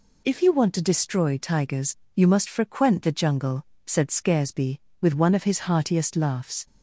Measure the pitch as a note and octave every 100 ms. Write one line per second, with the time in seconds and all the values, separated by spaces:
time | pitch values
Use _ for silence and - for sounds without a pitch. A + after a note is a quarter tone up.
0 | _ _ - C4 F4+ C#4+ A3 F#3 E3+ E3+
1 | - G3 D#3 C#3 - D#3+ C#3 C3+ C#3 -
2 | - - F3+ G3+ - - A3 - C4+ E3+
3 | E3 D3 D#3+ C#3 C3+ C3 - - - -
4 | C#3 - - D#3+ C#3 - C3 C3+ _ _
5 | F3 C#3+ E3+ F#3+ G3+ F#3+ - E3+ D3+ E3+
6 | D#3+ E3 D3+ B2+ - - - _